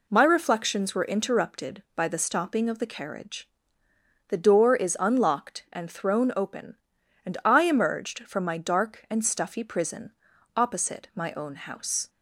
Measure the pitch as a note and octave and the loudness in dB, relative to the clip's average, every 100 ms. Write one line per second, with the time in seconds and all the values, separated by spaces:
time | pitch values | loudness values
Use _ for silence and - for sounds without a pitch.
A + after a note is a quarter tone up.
0 | _ G#3 D4 E4+ E4 A3 - G3+ F#3+ F#3+ | _ 4 6 4 2 0 0 -4 -2 -2
1 | - G3+ A#3+ A#3 E3 - C3 - _ - | -2 -2 0 0 0 -6 -12 -12 _ -4
2 | E3 E3+ - F#3 F3 A3 A3+ A3 A3+ - | -4 -2 -2 -4 -2 -2 -2 -4 -8 -8
3 | D3 - G#3 - - _ _ _ _ _ | -10 -12 -12 -16 -16 _ _ _ _ _
4 | _ _ _ G3+ G#3 G3+ A#3 C4 F3+ - | _ _ _ 4 6 8 6 4 0 0
5 | F#3+ B3+ F3+ C#3+ - - _ F#3 E3+ - | 2 4 2 0 -6 -18 _ -12 -12 -4
6 | G3 G#3+ B3+ - G3 - - - _ _ | 0 2 0 0 -4 -8 -16 -20 _ _
7 | _ _ - F3+ G#3+ C4 F4 C#4 E3 D3 | _ _ -10 -2 4 6 6 4 2 0
8 | - - A#3 G3 F3+ E3 E3 F3+ A3 - | -8 -12 -6 -4 -2 -4 0 0 0 -6
9 | _ A3 A3 - E3+ - A3+ F3+ E3 - | _ -2 -2 -2 -4 -6 -4 -4 -4 -6
10 | - _ _ _ _ - A#3+ F3+ - - | -16 _ _ _ _ -2 -2 -2 -6 -8
11 | - - E3 - D3+ C#3 - - - - | -12 -8 -8 -6 -10 -12 -14 -10 -6 -6
12 | - _ | -6 _